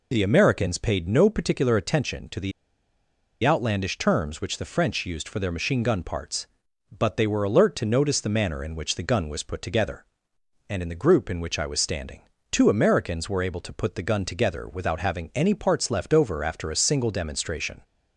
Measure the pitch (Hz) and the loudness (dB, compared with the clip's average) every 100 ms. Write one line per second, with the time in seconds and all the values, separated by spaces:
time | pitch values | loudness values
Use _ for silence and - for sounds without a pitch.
0 | _ 117 95 147 185 101 95 87 - 98 | _ 0 4 6 6 4 -2 -2 0 0
1 | 85 120 208 214 - 175 127 110 - 160 | 2 4 4 2 -2 0 2 2 2 -2
2 | - 67 - - 98 - _ _ _ _ | -2 -8 -10 -6 -6 -8 _ _ _ _
3 | _ _ _ _ 127 151 113 101 95 - | _ _ _ _ 2 2 2 0 -2 0
4 | 208 151 76 78 95 - - - 156 - | 0 2 -2 -6 -8 -6 -4 0 0 -2
5 | - 80 - 107 92 85 - 131 113 101 | -6 -6 -6 -4 -2 -2 -2 0 0 -2
6 | - 71 - - - _ _ _ _ - | -4 -8 -6 -8 -10 _ _ _ _ -2
7 | 113 - 107 104 101 127 214 - 107 123 | -2 0 0 2 4 4 4 2 0 2
8 | 147 135 107 107 98 71 71 80 76 - | 2 0 0 0 0 -2 -6 -6 -6 -4
9 | 87 120 78 73 - - - 110 101 - | 0 0 0 -6 -8 -8 -2 0 0 -4
10 | _ _ _ _ _ _ _ 98 85 82 | _ _ _ _ _ _ _ -6 -4 0
11 | 143 175 - 87 85 - 76 71 - 80 | 4 4 4 -4 -4 -4 -4 -2 -2 -4
12 | 65 - _ _ _ - 247 107 185 170 | -6 -14 _ _ _ 4 4 6 4 2
13 | - 82 85 95 92 85 - - 110 - | 0 -6 -2 -2 -2 -4 -10 -4 -4 -2
14 | 90 104 90 87 110 78 57 87 85 80 | -2 -2 -2 0 -2 -2 -8 -4 -2 0
15 | 95 85 80 - 180 208 202 175 - 98 | -2 -4 -6 0 0 2 0 0 0 -2
16 | - 156 131 76 78 - 80 78 - 143 | 2 2 4 -2 -4 -4 -4 -2 0 2
17 | 120 98 80 - - 73 - 69 _ _ | 0 -2 -4 -6 -6 -6 -6 -10 _ _
18 | _ | _